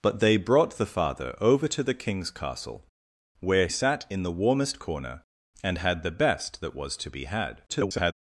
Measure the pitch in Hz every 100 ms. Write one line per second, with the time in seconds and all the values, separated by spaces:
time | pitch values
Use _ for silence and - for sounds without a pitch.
0 | 107 101 110 110 90 139 170 - 107 -
1 | 78 64 64 - 110 135 156 - 131 127
2 | - 95 87 - 69 62 58 57 _ _
3 | _ _ _ _ 92 95 87 - 131 147
4 | - 95 90 87 110 135 139 - - 76
5 | 64 62 _ _ _ _ 98 85 90 85
6 | 85 82 147 92 - - 82 67 71 -
7 | - 67 67 107 78 55 _ - - -
8 | 87 -